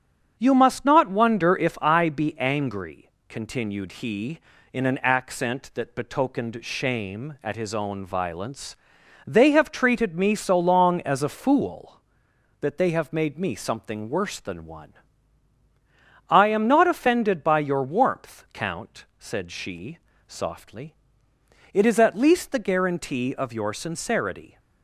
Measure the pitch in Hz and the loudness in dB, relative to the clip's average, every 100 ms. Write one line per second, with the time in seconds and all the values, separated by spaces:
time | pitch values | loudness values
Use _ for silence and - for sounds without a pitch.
0 | _ _ _ _ 247 262 262 - 277 311 | _ _ _ _ 4 6 4 4 4 4
1 | 240 190 233 214 165 190 165 - 151 165 | 4 2 2 4 2 2 0 0 2 2
2 | 170 143 151 147 131 143 139 101 85 73 | 2 -2 -4 -2 -2 -2 -4 -6 -10 -14
3 | _ _ _ 120 107 131 110 101 92 - | _ _ _ -12 -8 -6 -6 -6 -10 -8
4 | 123 101 117 165 _ _ _ 127 131 131 | -8 -6 -6 -10 _ _ _ -2 -2 0
5 | 127 127 - - 123 131 - - 113 - | 0 0 -2 -6 -4 -4 -8 -8 -8 -8
6 | 117 - 131 - 117 113 - - 131 120 | -6 -4 -4 -4 -8 -10 -10 -6 -4 -4
7 | 98 101 147 143 107 107 107 107 104 98 | -6 -10 -12 -10 -10 -8 -6 -4 -4 -8
8 | 92 92 90 85 107 143 - - _ _ | -6 -4 -4 -6 -10 -12 -16 -18 _ _
9 | _ - - 160 294 294 294 - 247 240 | _ -18 0 4 6 6 2 0 0 2
10 | 226 160 202 214 - 180 175 180 180 175 | -2 0 0 0 0 2 4 4 4 2
11 | - 135 143 - 247 277 98 80 - _ | -2 -2 -4 -2 2 2 2 -8 -20 _
12 | _ _ _ _ _ _ 147 - 185 165 | _ _ _ _ _ _ -6 0 0 0
13 | 151 160 156 143 185 104 - 113 - 107 | -4 -2 -4 -4 -6 -4 -4 -6 -6 -8
14 | 107 160 196 - - 87 80 80 76 _ | -4 -4 -4 -8 -10 -10 -12 -16 -20 _
15 | _ _ _ _ _ _ _ _ _ _ | _ _ _ _ _ _ _ _ _ _
16 | _ _ _ 170 208 214 220 302 359 320 | _ _ _ 4 6 2 4 6 4 2
17 | 254 240 214 180 160 156 147 139 131 180 | 0 2 0 0 2 2 2 -2 0 2
18 | 247 - - - _ - 101 87 107 - | 2 0 -14 -20 _ -6 -6 -6 -12 -20
19 | - _ - 107 87 - - 87 107 165 | -20 _ -8 -8 -8 -12 -10 -10 -12 -16
20 | _ _ _ - 87 85 - 104 151 _ | _ _ _ -8 -8 -8 -16 -16 -16 _
21 | _ _ _ _ _ _ _ 180 220 208 | _ _ _ _ _ _ _ 2 4 6
22 | 226 190 294 349 - 262 202 185 185 175 | 4 4 4 4 2 -4 0 0 0 -2
23 | - 131 123 135 131 113 104 104 165 165 | -4 -4 -2 -4 -6 -4 -4 -4 -8 -8
24 | - 220 104 78 78 _ _ _ | -2 -2 -2 -6 -16 _ _ _